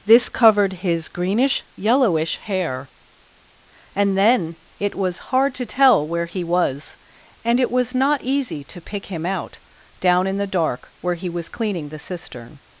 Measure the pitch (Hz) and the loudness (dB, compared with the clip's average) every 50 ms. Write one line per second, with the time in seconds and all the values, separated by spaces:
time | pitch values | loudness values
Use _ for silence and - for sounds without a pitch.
0 | _ 202 226 247 - - - - 240 220 202 208 202 190 190 170 - 185 170 165 | _ 8 6 6 6 0 -2 6 6 6 6 6 0 0 -2 -2 0 0 0 0
1 | 160 - - 180 180 185 202 226 262 277 - - - _ _ - 190 214 247 285 | -2 -8 -6 -4 -2 0 2 2 2 2 0 -4 -6 _ _ -4 0 2 2 4
2 | 269 202 165 156 160 165 - - - - 202 190 180 143 127 127 139 - _ _ | 4 2 2 0 0 -2 -4 -10 -6 -4 -2 -2 0 -2 -4 -4 -8 -12 _ _
3 | _ _ _ _ _ _ _ _ _ _ _ _ _ _ - - - - - 196 | _ _ _ _ _ _ _ _ _ _ _ _ _ _ -20 -20 -20 -8 -2 0
4 | 202 202 190 190 196 220 254 226 170 160 170 - _ _ _ - 196 202 - 196 | 0 2 2 4 4 4 4 2 0 -6 -8 -12 _ _ _ -4 -4 -4 -2 0
5 | 190 185 180 - - - - 262 269 277 262 - 247 - - 262 269 262 220 156 | -2 -2 -2 -6 -8 -2 0 2 2 0 -2 -4 -8 -6 0 2 4 4 6 4
6 | 151 156 170 170 170 165 - 190 175 165 175 180 175 147 131 143 - - - - | 2 0 -2 -2 -4 -2 -4 -6 -2 0 2 2 2 0 -2 -6 -12 -16 -20 -20
7 | _ - - - - - - - - 233 240 247 262 - 233 254 247 233 - 254 | _ -20 -20 -20 -20 -20 -20 -8 -2 0 2 2 2 2 2 0 0 0 0 0
8 | 269 285 294 262 - 247 269 285 262 - 165 147 139 - - 175 - - - 202 | 2 2 0 -2 -2 -2 -2 -2 -2 -2 -6 -8 -8 -10 -14 -14 -10 -8 -8 -8
9 | - - 196 160 160 180 196 170 117 - - - - - - - - - _ - | -6 -6 -6 -4 -2 -2 -2 -4 -6 -8 -12 -20 -20 -20 -20 -20 -20 -20 _ 0
10 | - 180 180 180 185 190 196 196 202 196 190 175 165 147 123 - - - _ _ | 2 2 2 4 2 0 0 -2 -2 -2 0 0 0 0 -2 -4 -8 -20 _ _
11 | - 180 175 165 180 175 165 175 165 - - - 226 214 196 175 147 143 156 147 | -4 -4 -4 -2 -4 -4 -4 -6 -8 -8 -6 -4 -4 -2 -2 -4 -6 -6 -10 -12
12 | - - 185 170 - - - 120 117 120 - 139 _ _ _ - | -8 -8 -8 -8 -8 -12 -12 -12 -12 -12 -16 -20 _ _ _ -20